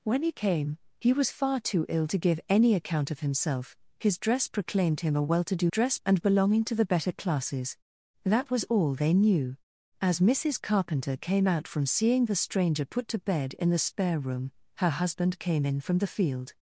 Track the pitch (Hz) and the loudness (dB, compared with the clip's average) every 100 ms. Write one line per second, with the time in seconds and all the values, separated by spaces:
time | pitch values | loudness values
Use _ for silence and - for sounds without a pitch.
0 | 214 262 330 - 208 165 147 151 - _ | -2 0 -2 -2 0 0 -2 -6 -14 _
1 | 240 262 269 - 269 262 - 180 - 165 | 2 2 0 -2 -2 -2 0 -2 0 -2
2 | 156 185 175 165 - 202 233 190 - 160 | 0 0 0 0 2 4 4 2 0 -2
3 | 143 151 143 135 156 131 127 - - _ | -2 -2 -2 -2 -2 -4 -6 -16 -20 _
4 | 214 180 220 254 - - - 196 175 156 | -2 -2 -2 -2 -2 -4 -2 0 0 0
5 | 160 147 147 170 175 170 170 220 254 - | 0 0 2 0 0 0 0 0 -2 -2
6 | - 185 202 196 196 220 220 220 208 175 | 0 2 4 2 4 2 0 -2 0 0
7 | 185 - 190 147 - 135 127 - _ _ | 0 -4 -2 -2 -2 -6 -6 -10 _ _
8 | _ _ 190 220 277 254 - 226 156 135 | _ _ 0 0 0 -4 0 0 2 0
9 | 151 180 214 175 127 135 _ _ _ _ | 2 4 4 2 0 -8 _ _ _ _
10 | 185 175 185 277 311 269 - 208 180 143 | -2 4 4 2 -2 -4 -2 -2 0 -2
11 | 139 131 - 196 190 165 - 151 139 - | -2 -6 -2 2 2 0 -2 -2 -2 0
12 | 226 254 226 196 - 196 175 151 139 247 | 2 2 0 -2 -2 0 0 0 -2 -4
13 | 233 202 - 165 131 - 175 170 - - | -4 -6 -2 -2 -2 -2 0 0 -2 -2
14 | 180 160 131 127 131 _ - - 175 143 | -2 0 -2 -4 -6 _ -20 -2 -2 0
15 | 180 - 180 180 180 156 143 139 - 180 | -2 0 -2 0 -2 0 0 -2 0 -2
16 | 185 - 165 127 127 - _ | 0 0 0 -2 -8 -16 _